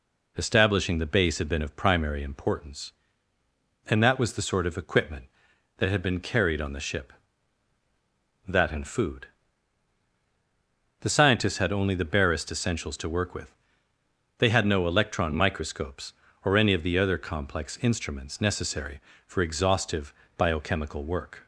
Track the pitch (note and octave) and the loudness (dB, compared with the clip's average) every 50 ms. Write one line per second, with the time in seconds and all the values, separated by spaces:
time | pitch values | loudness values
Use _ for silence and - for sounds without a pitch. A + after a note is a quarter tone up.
0 | _ _ _ _ _ _ _ - E2+ - - A2+ G#2+ G#2 G2+ F#2+ - - F2+ D#2+ | _ _ _ _ _ _ _ -8 -6 2 6 6 6 8 6 2 2 0 0 -2
1 | E2 D2+ - G2+ F#2 E2+ D#2 - F2 D2 E2 D2+ D2+ D2 _ - - G2 F#2 E2+ | 0 2 2 4 4 4 0 -2 -2 -2 0 -2 -2 -4 _ 0 2 2 2 2
2 | D#2 D2 D2 C#2+ C#2+ C#2 C2+ - - G#2+ F#2+ - - D2 C#2+ - - - _ _ | 2 -2 -4 -6 -6 -8 -10 -4 -2 -2 -2 -2 -6 -16 -14 -14 -16 -16 _ _
3 | _ _ _ _ _ _ _ _ _ _ _ _ _ _ _ _ _ - A#2 G#2+ | _ _ _ _ _ _ _ _ _ _ _ _ _ _ _ _ _ 0 2 4
4 | A2 B2 C3 C3+ B2 G2+ - - F#2+ - - F#2+ E2+ F2 D#2+ - D#2+ - - B2 | 4 4 4 2 -2 -2 -2 -6 -4 -2 -2 0 0 -2 -4 -6 -10 2 2 2
5 | - - D2+ C2 - _ _ _ _ _ _ _ _ _ _ - G#2+ F#2 G2+ F#2 | 2 2 -12 -14 -14 _ _ _ _ _ _ _ _ _ _ -4 -2 0 0 -2
6 | F2 F#2+ F2+ F2 - - - B2 G2+ E2+ D#2 D2 D2 C#2+ C#2 C#2+ - - - D#2 | -2 -2 -4 -4 -6 -2 0 2 2 2 0 -2 -4 -6 -8 -8 -8 -8 -8 -8
7 | C2+ _ - _ _ _ _ _ _ _ _ _ _ _ _ _ _ _ _ _ | -10 _ -20 _ _ _ _ _ _ _ _ _ _ _ _ _ _ _ _ _
8 | _ _ _ _ _ _ _ _ _ - F2 F#2 E2+ D#2 D#2+ D2+ C#2 - - - | _ _ _ _ _ _ _ _ _ 0 2 2 2 2 -2 -6 -8 -4 -2 -2
9 | A2 D2+ C2 C2+ - - _ _ _ _ _ _ _ _ _ _ _ _ _ _ | -2 -2 -4 -10 -18 -20 _ _ _ _ _ _ _ _ _ _ _ _ _ _
10 | _ _ _ _ _ _ _ _ _ _ _ _ _ _ _ _ _ _ _ _ | _ _ _ _ _ _ _ _ _ _ _ _ _ _ _ _ _ _ _ _
11 | - A2+ - - D3 C#3 A#2+ - - G2+ - - G2+ F2 G2+ G2+ G2 G2 F#2+ F2 | -4 0 4 6 6 6 6 4 2 -2 0 0 0 0 2 0 0 0 0 0
12 | F2+ D#2 - G#2 F#2+ F2 E2 D2+ - - E2 - - F#2 E2+ E2 - - - - | -2 0 2 4 4 4 2 0 -2 -6 -8 -4 -2 -4 -4 -4 -6 -10 -10 -8
13 | - E2 D#2+ F2 F2+ - - - - - _ _ _ _ _ _ _ _ _ _ | -6 -4 -2 -2 -4 -4 -6 -14 -14 -14 _ _ _ _ _ _ _ _ _ _
14 | _ _ _ _ _ _ _ _ B2 A#2 A2 A#2+ G2+ G#2 G2+ F#2+ F2 E2+ E2+ G#2 | _ _ _ _ _ _ _ _ 2 4 4 4 4 4 2 2 2 2 2 2
15 | G#2 - - - F2+ D#2 D2+ E2 F#2+ G2 - - D#2 - - - D#2 C2+ - - | 2 0 -2 -2 -2 0 2 2 2 2 2 -2 -8 -8 -6 -8 -8 -10 -8 -14
16 | - - _ _ _ _ _ _ - G2+ F#2+ G#2+ G#2+ G#2 F#2+ F2 D#2 F2+ F2 F2+ | -14 -16 _ _ _ _ _ _ 0 2 4 4 4 4 2 2 0 0 2 2
17 | G2+ F#2+ F2+ D#2+ - - E2+ D#2 D2 - - D#2+ - - - - - A#2+ A2+ - | 2 2 0 -4 -4 -8 -8 -8 -8 -8 -8 -10 -8 -8 -8 -4 -2 -2 -2 -2
18 | - - D2 C2+ C2+ C#2 - - G#2 G#2 - - F2 - - D#2+ C#2+ C#2+ D2 D2 | -6 -8 -8 -10 -10 -12 -6 -2 0 0 0 -2 -6 -6 -6 -6 -8 -8 -12 -16
19 | _ - - _ _ _ - G2 F2+ D#2+ D#2 D#2 F#2 F#2 G2 F2+ - - - D#2+ | _ -20 -20 _ _ _ -2 -2 -2 -2 0 0 2 2 2 2 0 -6 -6 -6
20 | D2 - _ _ _ _ _ - F#2 E2+ D#2+ D#2 - - G2 D#2+ D2 C#2+ - D2+ | -6 -10 _ _ _ _ _ 0 0 2 2 -2 -2 -4 -4 -4 -4 -6 -8 -10
21 | C#2+ D#2 F2+ E2+ - - - - - | -6 -4 -4 -6 -6 -8 -18 -20 -20